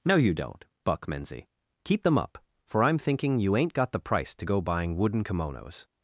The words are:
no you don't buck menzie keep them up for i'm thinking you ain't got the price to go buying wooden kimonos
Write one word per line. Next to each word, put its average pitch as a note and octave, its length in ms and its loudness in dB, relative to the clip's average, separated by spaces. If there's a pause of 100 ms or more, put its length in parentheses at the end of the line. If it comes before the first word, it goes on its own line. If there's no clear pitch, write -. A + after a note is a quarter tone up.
no F#3+ 120 2
you A#2+ 180 6
don't C2+ 320 -6 (180)
buck - 240 0
menzie C#2+ 400 -8 (380)
keep G#3+ 200 0
them D3+ 160 4
up - 200 -6 (260)
for A2 180 0
i'm D3+ 160 2
thinking C#3 400 0
you G2 180 2
ain't D#3 160 0
got B2+ 200 -2
the G2+ 60 -4
price - 360 -4
to - 100 -10
go G2 180 0
buying E2+ 360 -2
wooden G#2+ 260 0
kimonos D2+ 640 -6 (160)